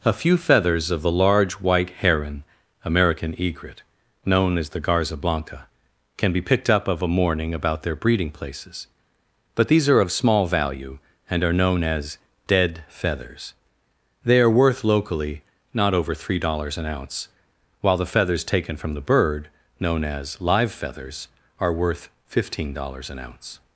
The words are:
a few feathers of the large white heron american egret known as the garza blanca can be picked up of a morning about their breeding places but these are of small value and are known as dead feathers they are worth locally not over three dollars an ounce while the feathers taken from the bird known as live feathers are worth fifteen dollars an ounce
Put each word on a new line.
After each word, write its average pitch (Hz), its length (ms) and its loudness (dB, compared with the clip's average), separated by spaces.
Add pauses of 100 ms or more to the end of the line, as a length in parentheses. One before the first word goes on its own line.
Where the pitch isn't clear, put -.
a 110 100 2
few 175 220 2
feathers 87 540 2
of 80 140 -2
the 85 80 4
large 95 500 2
white 90 300 2
heron 73 520 0 (400)
american 85 560 0
egret 85 440 -6 (420)
known 95 320 4
as 78 120 -2
the 82 100 -8
garza 82 360 0
blanca 78 520 -4 (500)
can 95 160 0
be 90 80 0
picked - 300 0
up 104 160 2
of 87 160 -2
a 87 100 0
morning 82 400 0
about 80 300 -2
their 82 120 -2
breeding 95 360 0
places - 560 -12 (680)
but 113 140 0
these 156 200 4
are 131 120 6
of 92 120 2
small 107 360 2
value 67 500 -4 (320)
and 87 140 0
are 85 100 2
known 90 300 2
as 76 340 -4 (300)
dead 85 400 2
feathers - 680 -8 (720)
they 123 180 4
are 117 80 6
worth 123 340 4
locally 82 600 0 (280)
not 101 220 2
over 85 220 0
three 90 240 -4
dollars 78 400 -4
an 78 80 -4
ounce 71 400 -8 (540)
while 95 160 2
the 87 140 -4
feathers 90 320 0
taken 85 340 -4
from 76 180 -6
the 71 120 -10
bird 78 420 0 (300)
known 82 240 -2
as 71 380 -8
live 101 300 2
feathers 67 560 -12 (320)
are 87 140 0
worth 85 360 -4 (160)
fifteen 78 480 -4
dollars 67 380 -10
an 67 80 -10
ounce 64 400 -16 (160)